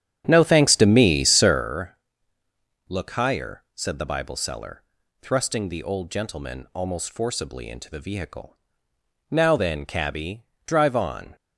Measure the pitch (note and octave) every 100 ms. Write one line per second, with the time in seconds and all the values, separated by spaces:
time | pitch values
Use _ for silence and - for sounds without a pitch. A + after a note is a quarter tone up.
0 | _ _ - E3 D#3+ D#3+ C#3+ - G#2 A2+
1 | G#2+ D2 C2+ - G#2+ C2+ A1+ D2 F#2+ _
2 | _ _ _ _ _ _ _ _ _ F#2
3 | - - B2 G#2+ A#1 G1+ _ - - C#2+
4 | D2 C#2 C2 C2 - A#1 G#1 - _ _
5 | _ _ - C3 - A#2 G2 E2 C#2 G2
6 | E2+ G2+ A2 D2+ C2 B1+ - - F#2 F2
7 | - - A#2 - C2+ B1+ A#1 A#1+ - D2+
8 | F#2+ G2+ - - - _ _ _ _ _
9 | _ _ _ D3+ E3 D3+ F2+ D2+ - E2+
10 | D2 D2+ D#2+ A2+ _ _ - D#3 D3+ A#2+
11 | E2+ F#2 F2+ - _